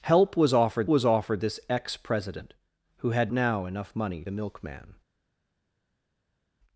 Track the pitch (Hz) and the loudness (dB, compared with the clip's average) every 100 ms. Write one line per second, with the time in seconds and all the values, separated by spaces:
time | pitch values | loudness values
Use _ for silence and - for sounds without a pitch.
0 | - 170 196 - 151 123 113 - 110 147 | 4 4 4 4 4 4 2 0 2 2
1 | 120 110 - 107 107 - - 123 - - | 4 2 0 -2 -2 -6 -4 -4 -4 -14
2 | - 110 95 - - _ _ _ _ _ | -4 -4 -4 -12 -16 _ _ _ _ _
3 | 123 120 113 123 120 107 92 98 101 110 | -4 -2 -2 0 0 -2 -4 -8 -8 -6
4 | 107 85 95 101 104 - 76 67 - - | -6 -6 -8 -8 -8 -10 -14 -14 -18 -20
5 | _ _ _ _ _ _ _ _ _ _ | _ _ _ _ _ _ _ _ _ _
6 | _ _ _ _ _ _ _ | _ _ _ _ _ _ _